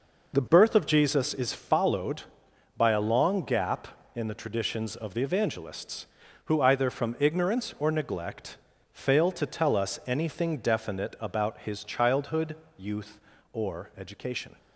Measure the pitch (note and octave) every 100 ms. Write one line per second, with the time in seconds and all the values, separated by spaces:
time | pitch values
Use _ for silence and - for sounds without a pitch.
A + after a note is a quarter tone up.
0 | _ _ _ C3+ B2 E3+ A3 - D3+ D3+
1 | D3 C#3+ B2 - B2 - - D#3 F#3 G2+
2 | G2 D#3 - - _ _ _ - A2+ G#2+
3 | G#2+ A#2 D#3+ G3+ B2+ A2+ F#2 B2 - -
4 | _ A#2+ A2 G#2+ A2 A2+ G#2+ A2+ A2 -
5 | G#2+ G2 C3+ F#3+ G3 F#2 D#2+ - - -
6 | - _ - - - D#3 C3 C3+ C3 -
7 | A#2 A#2+ D3 E3 F3+ A#3+ - - D3+ D#3
8 | D3 F2+ F2 - - - _ _ _ -
9 | - C#3+ F3 F#3 D3 - D#3 G#2 G2 -
10 | - B2+ D#3+ - E3 D3 A#2 A2+ - F#2+
11 | G2 - G#2+ G#2+ G#2+ - - G#2 - -
12 | A#2+ C3+ C3+ D#3+ D#3 D#3 - - G2 G#2
13 | G2 - - - _ A2+ G#2 E2+ F#2+ -
14 | F#2+ G#2 B2+ B2 - - _